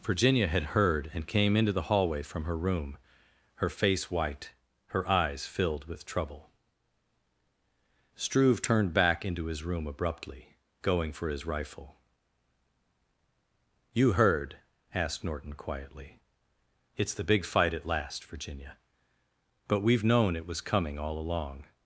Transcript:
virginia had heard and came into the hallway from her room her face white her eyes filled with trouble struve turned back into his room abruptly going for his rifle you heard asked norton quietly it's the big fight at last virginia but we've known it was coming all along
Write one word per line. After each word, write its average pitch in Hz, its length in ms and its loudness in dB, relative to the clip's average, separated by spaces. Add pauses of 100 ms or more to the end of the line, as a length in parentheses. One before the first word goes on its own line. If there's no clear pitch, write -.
virginia 113 460 2
had 80 160 0
heard 80 500 2
and 80 140 -6
came 104 280 2
into 110 160 4
the 90 120 -2
hallway 85 400 2
from 76 220 -6
her 82 120 -2
room 80 400 -2 (580)
her 90 140 -2
face 95 400 0
white 78 420 -4 (360)
her - 200 -2
eyes 82 380 2
filled 78 400 -2
with 82 200 -10
trouble 73 440 -6 (1700)
struve 131 460 2
turned 107 320 2
back 87 300 4
into 85 220 -4
his 78 180 -6
room 85 220 -2
abruptly 73 720 -6 (260)
going 87 320 0
for 82 160 -4
his 71 160 -6
rifle 76 520 -8 (2000)
you 117 200 4
heard 87 440 2 (360)
asked 85 300 -4
norton 73 300 -6
quietly 69 680 -10 (760)
it's 104 160 -2
the 101 100 -6
big 98 220 2
fight 90 280 2
at 78 120 -6
last 78 400 -4
virginia 71 520 -12 (920)
but 104 140 2
we've 113 220 4
known 110 320 4
it 82 120 -6
was 85 140 -6
coming 80 360 0
all 78 220 -4
along 78 460 -4 (200)